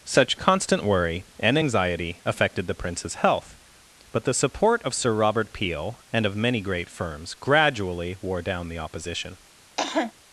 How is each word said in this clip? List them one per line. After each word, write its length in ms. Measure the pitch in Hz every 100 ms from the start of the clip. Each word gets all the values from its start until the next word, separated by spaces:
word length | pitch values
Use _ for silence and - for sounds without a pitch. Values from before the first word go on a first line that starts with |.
Such 340 | - - 127 -
constant 460 | - 190 - 190
worry 420 | 104 95 85 85 - -
and 200 | 107 143
anxiety 640 | 151 110 90 85 85 85
affected 440 | 110 - 98 - 90
the 60 |
Prince's 420 | 95 90 87 85
health, 420 | - 196 107 - - - - - - -
but 120 | -
the 100 | 135
support 480 | 123 143 - 214 233
of 100 | 135
Sir 180 | - 123
Robert 400 | 107 107 110 107
Peel 480 | - 95 76 87 123 -
and 120 | 113
of 120 | 104 101
many 240 | 117 123
great 280 | 98 90 85
firms 460 | - 78 73 85
gradually 840 | - - 147 151 120 92 87 85 92
wore 220 | 92 90
down 260 | 87 90 85
the 100 | 82
opposition. 600 | 78 85 85 85 82 90 - - - - 311 320 233 - -